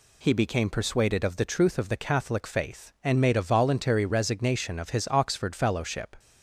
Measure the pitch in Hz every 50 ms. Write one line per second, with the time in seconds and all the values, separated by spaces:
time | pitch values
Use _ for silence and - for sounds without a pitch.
0 | _ _ _ _ - 147 127 104 110 - - 127 110 101 - 117 107 - - 123
1 | 110 107 101 95 - 95 87 - 101 - - - 175 180 - - 107 98 110 -
2 | - - 147 135 - - 117 104 - - - 104 76 80 - - - - _ _
3 | - 139 131 131 131 127 117 110 90 - 120 110 123 135 139 127 - 131 113 107
4 | 104 95 110 113 107 - 117 98 120 127 127 - - - 90 80 82 - - 113
5 | - - 135 139 131 - - - - 92 - - 139 113 95 98 98 - - -
6 | 113 _ - - _ _ _ _